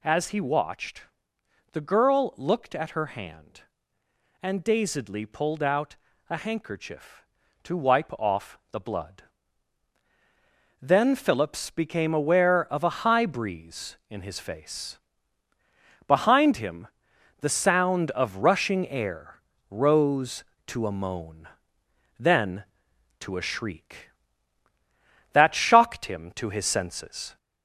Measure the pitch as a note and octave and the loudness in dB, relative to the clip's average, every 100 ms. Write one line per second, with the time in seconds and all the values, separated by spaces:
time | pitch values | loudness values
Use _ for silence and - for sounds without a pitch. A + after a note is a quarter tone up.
0 | D#3 E3 - G#3 C#3+ D3 E2 F#2 - - | 2 0 0 -6 0 0 -2 -8 -14 -16
1 | - _ _ _ _ _ _ D#3 D3 G#3 | -20 _ _ _ _ _ _ -10 0 4
2 | C4 C#4 B3+ - C3+ A#3 - D3+ D#3 D#3+ | 4 4 0 -4 0 0 -2 -8 -6 -6
3 | D#3 A#2+ F2+ D#2+ D2+ - _ _ _ _ | -6 -8 -12 -14 -20 -20 _ _ _ _
4 | _ _ _ _ F#3 G3 G3 A3 G#3 D3 | _ _ _ _ -6 -4 0 0 0 -6
5 | G2+ G#2 A2 - D3+ D3+ C#3+ C#3+ D3+ - | -6 -8 -8 -6 -4 -2 -2 -2 -4 -14
6 | _ _ _ D#3+ G#3+ A3+ - G2+ - C#2 | _ _ _ -8 -6 -8 -8 -12 -12 -16
7 | - - _ _ _ _ - F3 C3 C3 | -18 -20 _ _ _ _ -6 0 4 4
8 | D#3+ - G#2+ G2 - - _ A2 A2+ F#2+ | 2 -4 -2 -2 -4 -20 _ -10 -6 -6
9 | D#2 F#2 _ _ _ _ _ _ _ _ | -8 -18 _ _ _ _ _ _ _ _
10 | _ _ _ _ _ _ _ _ C3 F#3 | _ _ _ _ _ _ _ _ 4 4
11 | B3 C4+ - C3+ D3 - - - D#3+ E3+ | 6 2 2 2 0 -2 -8 -6 -4 -2
12 | D#3+ D#3+ D3 F3+ F3+ F3+ - C#3+ E3 - | 0 0 4 4 6 2 0 -2 -2 0
13 | A3+ A#3 A#3 B2+ G#2+ E2+ E2 - - - | 2 2 2 -2 -6 -8 -14 -16 -16 -18
14 | _ G#2 F#2+ F2+ - D#2+ D#2+ - - - | _ -12 -10 -12 -10 -12 -12 -12 -12 -16
15 | _ _ _ _ _ _ _ _ _ _ | _ _ _ _ _ _ _ _ _ _
16 | - C3+ - C4 D4+ A3 G2+ E2+ - _ | 2 2 6 6 4 2 -6 -10 -18 _
17 | _ _ _ _ D3 - G3 F3+ F3+ F3+ | _ _ _ _ -4 0 2 2 2 0
18 | D#3 - B2 F#2+ C3 F#3+ - F#3+ - C3+ | -2 -2 -4 2 2 2 0 -2 -2 -4
19 | G#2 E2 - - _ _ _ G2+ C#3+ D#3 | -4 -6 -14 -20 _ _ _ 0 4 4
20 | D3 C3+ B2+ - - _ - B2 G#2+ G2+ | 4 0 -6 -10 -16 _ -10 -4 -4 -2
21 | F#2+ F2+ E2 D#2+ E2 _ _ _ _ _ | -4 -6 -10 -16 -20 _ _ _ _ _
22 | _ _ C3+ D#3+ G2+ F#2+ - _ _ _ | _ _ 2 2 2 -6 -12 _ _ _
23 | _ _ - F#2 - - A2+ D#2 _ - | _ _ -8 -6 -6 -6 -8 -10 _ -20
24 | - _ _ _ _ _ _ _ _ _ | -20 _ _ _ _ _ _ _ _ _
25 | _ _ _ D3 D#3 - - A#3 A3+ - | _ _ _ 4 4 4 6 6 6 -4
26 | - F2 E2 - A2 G#2 - G#2+ F2+ - | -10 -10 -10 -8 -6 -4 -2 -2 -4 -10
27 | - - - - _ _ | -14 -14 -14 -16 _ _